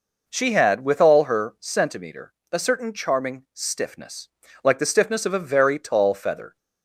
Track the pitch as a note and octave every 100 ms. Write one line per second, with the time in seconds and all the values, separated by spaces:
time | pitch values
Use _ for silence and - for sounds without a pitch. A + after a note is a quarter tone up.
0 | _ _ _ - B3+ G3+ A2+ G2+ C3 C#3+
1 | E3 D3+ C#3+ A2+ A2 _ - A3 D#3+ G#2
2 | E2+ C2+ - _ _ E3+ E3+ B3 A#3 G#3
3 | - C3+ C3 C3 _ - - - G2 -
4 | C#2 - - _ _ - C#3 C3 D3 -
5 | G#3+ A3 G3 F#3+ D3+ C#3 C3+ D3 - A2
6 | G2+ G2 G2 D#2 A1+ _ _ _